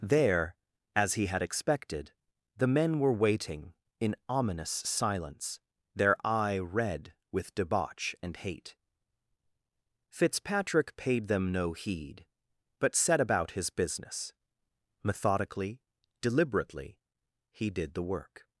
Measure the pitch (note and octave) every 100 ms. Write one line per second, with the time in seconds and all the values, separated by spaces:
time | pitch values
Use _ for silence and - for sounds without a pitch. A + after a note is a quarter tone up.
0 | G2+ C#3+ B2+ F2+ E2 - _ _ _ G#2
1 | G2+ - F#2+ F#2 F2 - - D3 - D2+
2 | D2 _ _ _ _ - B2+ C3+ E3 D#3
3 | C#3 A2 G#2+ G#2+ - D2+ E2+ _ _ _
4 | A2 - - C3 A2+ E2+ D#2+ - - -
5 | A2+ G2 D#2 C#2 - - _ _ _ G2+
6 | G2+ - A2 A2 G#2 G2 F2 G#2 A2+ D#2
7 | - _ _ F#2+ - - F2 G#2 D#2+ -
8 | - - F2+ E2 G2+ E2 - _ _ _
9 | _ _ _ _ _ _ _ _ _ _
10 | _ - E3+ - - G3+ F#3+ E3 - -
11 | C3 B2 G#2 G2+ F#2 F#2 F2 E2 G#2+ F2
12 | C#2+ - - _ _ _ _ _ C3+ -
13 | - D#3+ A#2 G2+ E2 G2 F2+ - E2+ -
14 | - - - _ _ _ _ _ _ _
15 | G#2+ - G#2+ G2 G2 - G2 B2 _ _
16 | _ _ A#2+ C3 D#3+ G2+ D2 D2 C#2 -
17 | _ _ _ _ _ - G#2+ F#2 D#2 F2+
18 | F2 F#2 C#2 - _ _